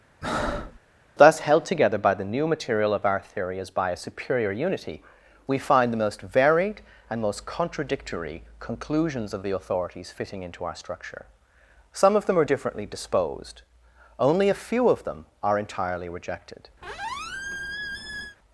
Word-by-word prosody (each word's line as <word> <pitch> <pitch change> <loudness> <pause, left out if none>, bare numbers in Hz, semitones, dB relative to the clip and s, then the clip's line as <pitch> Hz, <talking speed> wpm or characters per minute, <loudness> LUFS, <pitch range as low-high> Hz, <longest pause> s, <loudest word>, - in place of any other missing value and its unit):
Thus 155 +2 +11
held 150 +1 +4
together 110 - +3
by 100 -1 +4
the 100 - -7
new 125 +10 -1
material 105 -9 +1
of 100 - -2
our 100 -1 +2
theory 90 +1 -7
as 95 -1 -9
by - - 0
a - - -3
superior - - -3
unity, - - -4 0.5
we 135 0 +1
find 125 -2 +4
the 110 -1 0
most 105 0 -3
varied 155 - +3 0.3
and 110 +1 -4
most 105 -2 -3
contradictory 155 -5 -5 0.2
conclusions 130 -2 -3
of 100 - -7
the 100 0 -4
authorities 90 -1 -5
fitting 100 -2 -9
into 90 -1 -10
our - - -7
structure; - - -12 0.7
some 195 +2 +6
of 200 - -2
them 210 -5 +2
are 160 - +7
differently 130 -7 -1
disposed, 100 - -4 0.6
only 195 +5 +4
a 195 - +4
few 235 +3 +1
of - - +2
them 80 +1 -9 0.2
are 105 0 +3
entirely 90 -4 -5
rejected. 90 +1 -11
115 Hz, 145 wpm, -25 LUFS, 100-155 Hz, 0.7 s, Thus